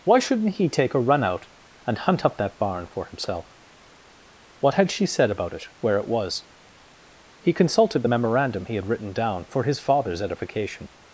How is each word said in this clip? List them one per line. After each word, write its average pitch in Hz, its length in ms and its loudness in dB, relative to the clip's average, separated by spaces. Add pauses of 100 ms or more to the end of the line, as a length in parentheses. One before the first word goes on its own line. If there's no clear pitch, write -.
Why 233 160 6
shouldn't 220 360 0
he 180 140 2
take 135 240 0
a 139 60 2
run 135 240 4
out 90 240 -2 (380)
and 113 120 0
hunt - 280 0
up - 120 2
that 101 200 -4
barn 90 300 -2
for - 180 -8
himself? - 500 -10 (1040)
What 139 160 2
had 196 160 2
she - 140 0
said 123 260 2
about 90 220 -4
it, - 120 -14 (140)
where 104 180 2
it 104 100 -2
was? 104 380 -4 (920)
He 175 140 0
consulted 180 500 2
the 120 60 0
memorandum 120 600 0
he 113 120 -8
had 95 120 -4
written 107 260 -4
down 101 320 -4
for 127 200 -4
his 139 140 -2
father's 117 420 -2
edification. 98 680 -6 (240)